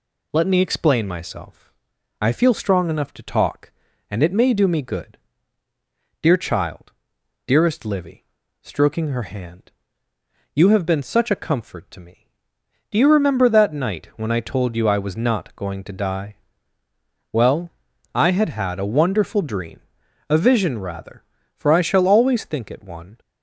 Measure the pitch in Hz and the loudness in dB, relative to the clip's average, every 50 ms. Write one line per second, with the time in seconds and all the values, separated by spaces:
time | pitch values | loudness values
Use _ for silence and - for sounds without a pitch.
0 | _ _ _ _ _ _ - 156 170 190 190 180 185 - - - - 156 135 117 | _ _ _ _ _ _ 0 0 2 2 2 0 0 0 -4 0 2 2 2 2
1 | 107 98 90 85 85 - - 87 90 - _ _ _ _ _ _ _ _ _ _ | 0 -4 -6 -8 -10 -12 -14 -14 -14 -16 _ _ _ _ _ _ _ _ _ _
2 | _ _ _ _ - - - - 240 254 240 - - - 190 180 180 170 156 151 | _ _ _ _ -2 -2 0 2 2 2 2 0 0 0 0 0 0 -2 -2 -4
3 | 143 - _ - - - - 113 95 87 - _ - _ _ _ _ _ _ _ | -4 -6 _ -18 -16 -4 0 0 0 0 -2 _ -20 _ _ _ _ _ _ _
4 | _ _ 101 110 139 175 180 208 247 262 240 196 202 180 170 156 127 - 110 87 | _ _ 0 0 0 2 2 2 2 2 2 2 2 2 0 -2 -4 -4 -8 -8
5 | - - _ _ _ _ _ _ _ _ _ _ _ _ _ _ _ _ _ _ | -8 -12 _ _ _ _ _ _ _ _ _ _ _ _ _ _ _ _ _ _
6 | _ _ _ _ - 160 180 180 - - 123 101 87 80 - - - _ _ _ | _ _ _ _ 2 2 2 2 0 -2 -2 -2 -2 -4 -6 -12 -20 _ _ _
7 | _ _ _ _ _ _ _ _ _ - 127 151 170 170 151 - - 107 104 92 | _ _ _ _ _ _ _ _ _ 2 2 4 4 2 -2 -4 -6 -4 -4 -4
8 | 87 87 - _ _ _ _ _ _ _ _ _ _ - - - 147 147 - 170 | -6 -10 -20 _ _ _ _ _ _ _ _ _ _ -10 0 0 0 2 2 -2
9 | 160 151 135 127 113 - 107 104 92 85 87 92 _ _ _ _ _ _ _ _ | -4 -4 -4 -6 -6 -6 -10 -10 -10 -12 -14 -18 _ _ _ _ _ _ _ _
10 | _ _ _ _ _ _ _ _ _ _ _ 147 160 202 214 202 170 160 165 147 | _ _ _ _ _ _ _ _ _ _ _ 2 4 4 4 2 2 0 -2 -2
11 | 139 - - 226 226 - 196 - - - 151 120 - - - 85 85 _ - 92 | -2 -2 -2 -2 0 0 -4 -6 -2 -4 -4 -4 -4 -10 -16 -16 -16 _ -20 -20
12 | 87 87 90 _ _ _ _ _ _ _ _ _ _ _ _ _ _ _ - 214 | -20 -20 -20 _ _ _ _ _ _ _ _ _ _ _ _ _ _ _ 0 2
13 | 262 294 302 294 285 285 269 247 254 240 208 214 214 180 151 147 135 113 90 76 | 4 4 4 4 4 2 2 2 2 4 6 4 4 4 0 -4 -4 -4 -4 -6
14 | - - _ - 110 110 117 117 117 - - 131 127 123 113 117 110 107 101 104 | -10 -16 _ -6 -4 -2 -2 -2 -2 -2 -2 -2 -2 0 0 0 0 2 0 0
15 | 95 101 90 110 117 120 113 95 - - - - 101 98 98 98 92 - 95 92 | -2 -4 -6 -4 -2 -2 -2 -2 -6 -10 -12 -8 -8 -6 -6 -8 -10 -12 -6 -4
16 | 101 95 95 95 98 107 104 _ _ _ _ _ _ _ _ _ _ _ _ _ | -4 -4 -4 -6 -8 -10 -16 _ _ _ _ _ _ _ _ _ _ _ _ _
17 | _ _ _ _ _ _ - 113 120 127 143 165 175 165 _ _ _ _ _ _ | _ _ _ _ _ _ 0 2 2 2 2 0 -4 -10 _ _ _ _ _ _
18 | _ _ _ 117 139 175 185 185 214 170 110 107 98 92 90 92 98 101 110 139 | _ _ _ 0 0 2 2 0 -2 -2 -2 -6 -4 -4 -4 -4 -4 -2 0 0
19 | 165 185 190 214 196 - - 208 175 135 110 92 87 80 80 - _ _ _ _ | 0 2 0 -2 -2 0 -2 -4 -4 -2 -6 -6 -6 -8 -14 -20 _ _ _ _
20 | _ _ _ _ _ _ 151 160 175 247 262 220 196 160 123 107 95 90 71 60 | _ _ _ _ _ _ 0 2 4 4 4 4 0 -2 -4 -4 -6 -8 -8 -10
21 | - - - - _ _ _ _ _ _ _ _ _ 147 156 180 175 - - 190 | -12 -16 -20 -20 _ _ _ _ _ _ _ _ _ 2 4 4 2 2 2 2
22 | 180 185 202 220 247 269 262 220 - _ - 135 110 - 165 - - 95 85 82 | 4 4 4 4 4 2 0 -2 -4 _ -8 -8 -6 -10 -12 -14 -12 -14 -12 -12
23 | 85 90 113 _ _ _ _ _ | -14 -16 -20 _ _ _ _ _